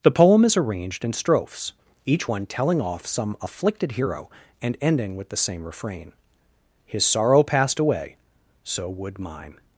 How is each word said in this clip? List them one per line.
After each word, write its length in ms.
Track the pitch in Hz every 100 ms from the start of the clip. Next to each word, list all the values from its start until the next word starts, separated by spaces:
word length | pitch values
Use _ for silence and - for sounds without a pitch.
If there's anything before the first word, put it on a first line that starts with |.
The 80 | 151
poem 320 | 139 175 214
is 140 | 226 202
arranged 480 | 123 92 92 -
in 80 | 120
strophes, 600 | - - 143 73 - - _ _ _ -
each 220 | 139 -
one 200 | 104 98
telling 340 | - 143 170
off 240 | 92 101
some 300 | - - 104 104
afflicted 520 | - - 190 208 160
hero 360 | 117 107 76 - - - _
and 160 | 120 120
ending 360 | 151 151 101 95
with 120 | 98
the 80 | -
same 280 | - 87
refrain: 480 | 82 - 113 87 82 _ _ _ _ _ _ _
His 200 | _ 107
sorrow 380 | - 117 113 139
passed 360 | 143 139 135 -
away; 360 | 151 92 71 - _ _ _ _
so 260 | - - 90
would 300 | 95 98 98
mine. 400 | 92 76 76 71 _